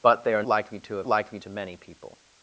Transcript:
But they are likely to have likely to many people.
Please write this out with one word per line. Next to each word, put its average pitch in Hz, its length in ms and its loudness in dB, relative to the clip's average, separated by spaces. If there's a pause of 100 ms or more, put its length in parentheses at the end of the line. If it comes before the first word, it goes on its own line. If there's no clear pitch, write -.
But 117 220 6
they 117 100 2
are 107 120 0
likely 107 340 0
to - 160 -10
have 95 120 -6
likely 107 360 -2
to - 80 -18
many 98 280 -10
people. - 420 -20 (240)